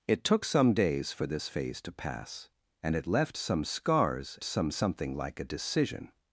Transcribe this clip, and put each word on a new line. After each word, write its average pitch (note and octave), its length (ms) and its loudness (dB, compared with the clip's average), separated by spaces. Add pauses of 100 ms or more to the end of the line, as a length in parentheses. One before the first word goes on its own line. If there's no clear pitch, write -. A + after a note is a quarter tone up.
It A2 160 2
took G#3+ 220 2
some C3 300 6
days D#2 380 2
for - 140 -2
this D2 220 -4
phase C2 340 -4
to C#2+ 100 -8
pass, - 560 -8 (340)
and D#2+ 140 0
it D#2 100 -2
left B2 300 2
some D#2 280 0
scars D#2 800 0
some D#2+ 300 0
something D#2+ 420 -2
like C#2 240 -6
a C2 60 -6
decision. - 640 -4 (220)